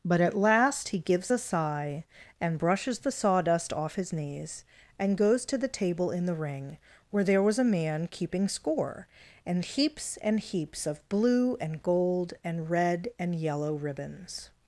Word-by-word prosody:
But 175 -1 +3
at 175 +4 +3
last 230 +7 +5
he 195 - -2
gives 180 +5 +1
a 250 0 +3
sigh, 150 -7 -3 0.4
and 165 -2 -1
brushes 195 - +1
the 275 - -1
sawdust 185 -8 +2
off 155 +4 -4
his 185 -2 -4
knees, 150 0 -7 0.3
and 195 0 +1
goes 230 +5 +4
to 275 - -1
the 270 +1 -1
table 180 -6 -1
in 175 0 -2
the 175 -2 -1
ring, 140 -1 -7 0.3
where 205 -2 +2
there 195 0 +5
was 215 +3 +3
a 260 - +5
man 165 -6 +1
keeping 180 +1 -2
score, 315 - -3 0.4
and 175 0 -1
heaps 300 - -1
and 215 0 +2
heaps 165 -6 -5
of 150 0 -5
blue 245 +4 +3
and 155 -1 -6
gold 180 0 +1
and 165 -1 -5
red 175 +4 +1
and 175 -1 -2
yellow 150 -2 -2
ribbons. 135 - -8
175 Hz, 170 wpm, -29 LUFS, 160-205 Hz, 0.4 s, last